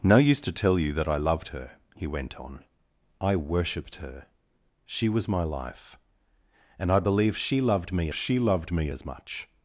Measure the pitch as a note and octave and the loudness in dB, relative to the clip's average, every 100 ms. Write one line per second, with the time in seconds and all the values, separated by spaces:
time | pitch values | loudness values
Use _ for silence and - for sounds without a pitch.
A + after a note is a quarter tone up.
0 | F#2+ A2 C#3+ C#3 - E2+ G2 F#2 D2+ D2 | 8 6 6 4 0 0 2 4 2 0
1 | D#2+ D2 D2+ D#2+ - C#2 B1+ - _ - | 0 0 2 0 -2 -12 -12 -18 _ -10
2 | D#2 D2 B1+ - C2 C2+ - _ _ _ | -6 -6 -8 -10 -14 -14 -20 _ _ _
3 | _ _ F#2+ F#2+ D2 F2 E2+ E2 - - | _ _ 0 0 0 0 0 -4 -10 -14
4 | C2+ C2+ - _ _ _ _ _ - - | -14 -14 -18 _ _ _ _ _ -10 -2
5 | A2+ A2 G#2 F#2 D#2+ C#2+ B1+ - - - | 0 0 0 -2 -2 -4 -8 -14 -20 -20
6 | _ _ _ _ _ _ _ - F2+ F#2+ | _ _ _ _ _ _ _ -4 2 2
7 | G2 G2 G#2+ G#2 - C3+ B2+ G2+ E2+ F#2 | 4 2 2 0 -2 0 2 0 0 -2
8 | D#2+ - - B2 A#2 F#2 D#2+ E2+ D2+ C#2 | -2 -4 -2 0 2 0 0 -2 -2 -4
9 | C#2+ C2+ - - - _ | -10 -12 -14 -14 -16 _